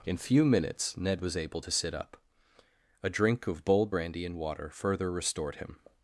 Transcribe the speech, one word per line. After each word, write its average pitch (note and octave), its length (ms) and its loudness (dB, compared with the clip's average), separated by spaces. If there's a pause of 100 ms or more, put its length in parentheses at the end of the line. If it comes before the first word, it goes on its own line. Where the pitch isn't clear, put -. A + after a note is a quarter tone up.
In F2+ 120 -2
few C3+ 260 4
minutes - 540 2
Ned F#2 240 0
was F2+ 160 -2
able D#2+ 240 -4
to - 120 -8
sit D#2+ 220 -2
up; - 240 -8 (840)
a F#2+ 60 -2
drink G#2+ 380 2
of E2 180 -4
bold G2+ 260 4
brandy F2 360 -4
and F2 120 -6
water D#2 360 -6
further F#2+ 380 -2
restored D#2+ 460 -4
him. - 220 -12 (240)